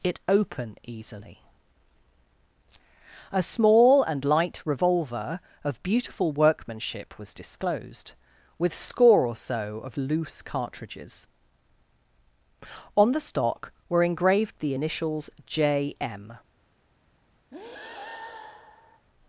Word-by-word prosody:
It 180 -2 -2
open 185 - 0
easily. 110 -2 -7 1.9
A 190 -1 +1
small 235 +7 +6
and 145 -3 -4
light 160 +4 +1
revolver 155 - -1 0.2
of 145 -5 -5
beautiful 205 -4 -1
workmanship 150 -7 -1
was - - -7
disclosed, - - -2 0.4
with 175 0 -1
score 235 - +6
or 120 -1 -5
so 110 -2 -4
of 130 - -12
loose 150 +3 -2
cartridges. - - -7 1.7
On 210 +3 +6
the 305 - 0
stock 300 - 0 0.2
were 175 -1 +3
engraved 185 +5 +1
the 145 -3 -3
initials 155 +2 -3 0.2
"J. 145 -2 0
M." 105 +1 -8
155 Hz, 90 wpm, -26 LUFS, 130-185 Hz, 1.9 s, small